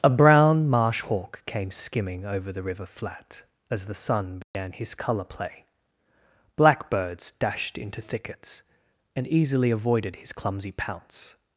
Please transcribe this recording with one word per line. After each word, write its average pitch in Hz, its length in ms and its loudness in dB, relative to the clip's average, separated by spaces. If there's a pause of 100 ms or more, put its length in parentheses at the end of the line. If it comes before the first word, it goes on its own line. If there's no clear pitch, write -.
A 139 60 8
brown 151 580 8
Marsh 117 340 2
Hawk - 440 -6
came 95 240 -6
skimming 92 560 -4
over 98 260 -6
the 95 120 -8
river 92 240 -8
flat - 560 -14 (260)
as 101 160 -4
the 104 80 -10
sun 95 460 -4
began 95 320 -10
his - 240 -8
color 107 280 -4
play. - 420 -12 (880)
Blackbirds 98 760 2
dashed - 460 -4
into 104 240 -10
thickets, - 640 -10 (500)
and 127 140 -4
easily 135 440 2
avoided 110 440 0
his - 180 -8
clumsy 101 380 -6
pounce. - 680 -10 (200)